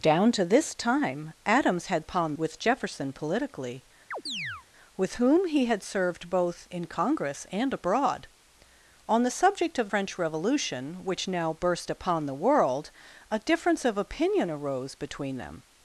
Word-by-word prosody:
Down 170 +9 +6
to 205 -6 +2
this 245 - +4
time 160 - -1
Adams 215 - +4
had 165 -4 -1
upon 160 0 -2
with 160 0 -4
Jefferson 205 - -1
politically, 150 - -4 1.1
with 190 -1 -2
whom 290 - +5
he 295 -7 +3
had 230 -5 0
served 180 -3 -2
both 175 -1 -1
in 175 -2 -7
congress 170 - -1
and 250 +8 0
abroad. - - +1 0.8
On 220 +2 +4
the 250 - +3
subject 360 +1 +2
of 230 -5 -1
French 200 -1 -1
revolution, 175 - -2
which 185 -1 -2
now 170 -4 -1
burst 175 +1 -1
upon 165 -1 -1
the 140 - -5
world, 155 - +3 0.4
a 220 0 -1
difference 330 +2 +2
of 225 -5 +2
opinion 325 - +1
arose 135 -3 -5
between 140 -2 -7
them. 120 - -13
185 Hz, 150 wpm, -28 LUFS, 160-245 Hz, 1.1 s, Down